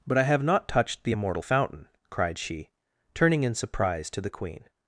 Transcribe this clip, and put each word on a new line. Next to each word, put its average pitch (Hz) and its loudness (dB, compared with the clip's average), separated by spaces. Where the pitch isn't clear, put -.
"But 131 2
I 131 4
have 139 4
not 170 2
touched - 0
the 117 0
Immortal 98 -2
Fountain!" - -2
cried 85 -2
she, 78 -8
turning 165 4
in 120 0
surprise 90 -2
to 101 -6
the 104 -4
Queen. - -10